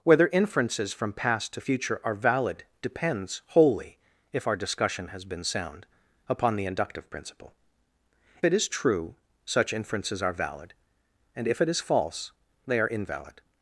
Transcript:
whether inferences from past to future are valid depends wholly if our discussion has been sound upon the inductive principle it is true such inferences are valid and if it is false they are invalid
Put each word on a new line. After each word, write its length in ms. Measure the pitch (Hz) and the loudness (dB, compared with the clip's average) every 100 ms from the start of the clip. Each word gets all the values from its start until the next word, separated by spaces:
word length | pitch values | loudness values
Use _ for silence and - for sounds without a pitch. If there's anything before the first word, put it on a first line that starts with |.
whether 260 | - 156 170 | 8 8 8
inferences 640 | 180 208 147 120 - 98 | 4 2 2 0 -2 -4
from 200 | - 107 | -4 -6
past 400 | - 123 113 - | -2 -2 0 -4
to 80 | - | -8
future 420 | - 131 - 110 | -2 -2 -2 -4
are 100 | 117 | -4
valid 480 | 104 120 131 113 85 - _ | 0 2 2 -2 -4 -14 _
depends 640 | 127 - 165 113 95 - _ | -8 -4 -4 -2 -6 -10 _
wholly 500 | 165 156 95 76 _ _ _ _ | 8 8 6 -6 _ _ _ _
if 140 | 135 - | -4 -2
our 80 | |
discussion 540 | 101 95 - 104 - 87 | -2 -2 -2 -2 -2 -10
has 160 | 95 | -12
been 180 | 95 87 | -10 -8
sound 440 | 85 101 82 73 - _ _ _ - | -4 -4 -6 -12 -20 _ _ _ -6
upon 260 | 127 120 | 0 0
the 120 | 107 95 | 0 -2
inductive 440 | 95 101 - - | -2 -4 -6 -12
principle 440 | - - - - _ _ _ _ _ _ _ _ _ | -14 -14 -18 -20 _ _ _ _ _ _ _ _ _
it 80 | 170 | 2
is 160 | 190 - | 2 0
true 460 | - 135 92 82 - _ _ | 0 2 2 -2 -12 _ _
such 280 | - 127 117 | -2 0 0
inferences 500 | 110 107 107 - 98 | -2 -4 -6 -4 -2
are 100 | 92 | -2
valid 420 | 90 76 73 80 - _ _ _ _ _ - | -2 -6 -6 -16 -20 _ _ _ _ _ -4
and 100 | 117 | -2
if 140 | 120 | 2
it 80 | 165 | 0
is 120 | 170 | 0
false 520 | - 139 82 - - _ _ _ - | 0 0 0 -6 -14 _ _ _ -2
they 140 | 120 | 0
are 80 | 107 | 0
invalid 520 | 110 101 71 71 - _ _ | -2 -6 -8 -10 -20 _ _